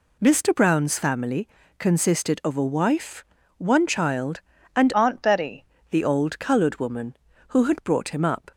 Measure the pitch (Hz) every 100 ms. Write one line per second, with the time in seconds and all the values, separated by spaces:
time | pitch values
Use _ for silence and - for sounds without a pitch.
0 | _ _ 226 302 - - 190 156 147 -
1 | 147 127 123 131 226 _ _ _ 196 170
2 | - 170 - 156 156 139 135 147 190 311
3 | - - _ _ _ _ 180 277 339 -
4 | 160 131 131 160 _ _ _ - 254 214
5 | 226 - 220 196 147 98 _ _ _ 160
6 | 147 143 151 - - 262 151 - 123 120
7 | 120 - _ _ _ 262 247 320 - 139
8 | - 143 165 127 -